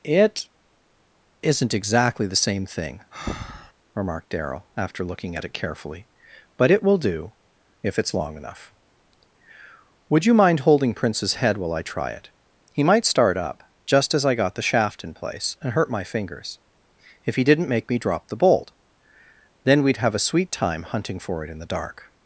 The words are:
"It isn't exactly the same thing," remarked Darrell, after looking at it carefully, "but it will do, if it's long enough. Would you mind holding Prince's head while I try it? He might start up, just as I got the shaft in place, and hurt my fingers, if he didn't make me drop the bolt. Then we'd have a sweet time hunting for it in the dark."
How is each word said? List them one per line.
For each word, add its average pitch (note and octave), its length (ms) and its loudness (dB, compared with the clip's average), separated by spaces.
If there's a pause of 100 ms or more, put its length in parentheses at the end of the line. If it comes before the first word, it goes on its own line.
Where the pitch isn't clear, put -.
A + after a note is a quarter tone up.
"It G3 440 2 (960)
isn't C3+ 320 2
exactly A2 520 0
the F#2+ 100 -6
same G2 300 0
thing," D#2 360 -8 (920)
remarked F2+ 340 -6
Darrell, D2+ 380 -8 (100)
after F#2+ 260 -6
looking F2 320 -8
at - 100 -8
it - 80 -12
carefully, D#2+ 540 -8 (500)
"but B2+ 140 4
it G3+ 120 4
will G3 160 2
do, F2+ 340 -4 (480)
if G2+ 160 -2
it's - 160 -4
long D2+ 240 -4
enough. - 360 -18 (1400)
Would D#3+ 160 4
you A#3+ 80 6
mind F3+ 280 6
holding C#3 320 4
Prince's G#2+ 420 -2
head G#2+ 220 0
while F2 160 -4
I D#2+ 100 -4
try C2 280 -6
it? - 180 -14 (440)
He C#3+ 100 0
might G3+ 220 4
start G2+ 320 2
up, D#2+ 260 -8 (220)
just - 280 2
as C#3+ 120 0
I C3 100 2
got G2+ 200 -2
the A#2 80 -6
shaft G#2+ 400 0
in E2 100 -12
place, - 480 -8
and B2+ 120 -4
hurt - 180 0
my G#2 120 -4
fingers, F2+ 560 -8 (680)
if - 100 -2
he B2+ 80 2
didn't D3+ 260 4
make A#2 200 0
me A#2+ 100 0
drop F2 300 -2
the A2 80 -8
bolt. C#3 340 4 (920)
Then C#3+ 200 4
we'd B2 200 2
have A2 120 2
a G2+ 40 -2
sweet F3+ 320 0
time E2+ 320 -4
hunting G#2 360 -6
for E2 240 -6
it D#2 80 -10
in D#2 80 -12
the E2+ 140 -10
dark." - 400 -10 (120)